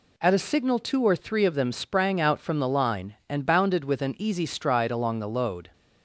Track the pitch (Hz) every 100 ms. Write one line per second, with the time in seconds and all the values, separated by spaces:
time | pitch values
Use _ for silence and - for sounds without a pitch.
0 | _ _ 175 190 - 302 254 240 - 269
1 | 226 175 - 220 196 143 123 120 - 190
2 | 190 190 151 147 - 151 127 139 127 101
3 | 95 104 _ 143 135 170 196 180 139 135
4 | 135 - 220 180 165 - 151 120 117 120
5 | 120 113 104 123 120 90 85 _ _ _